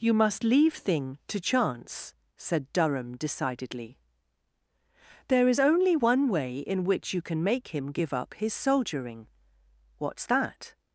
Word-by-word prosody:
"You 230 -1 +4
must 215 -1 +2
leave 285 +8 +5
thing 145 - -3
to 205 - -3
chance," 185 - -2 0.2
said 150 -5 -4
Durham 135 -8 0
decidedly. 125 -4 -5 1.3
"There 250 -1 +5
is 250 +2 +4
only 335 +5 +5
one 265 -1 +3
way 135 - -2
in 185 +5 -3
which 195 0 -1
you 180 - -1
can 160 -1 -4
make 235 +8 0
him 145 -3 -5
give 165 0 -3
up 125 -1 -4
his 220 +1 -3
soldiering." 145 - -1 0.7
"What's - - -6
that?" - - -1
180 Hz, 140 wpm, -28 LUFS, -, 1.3 s, leave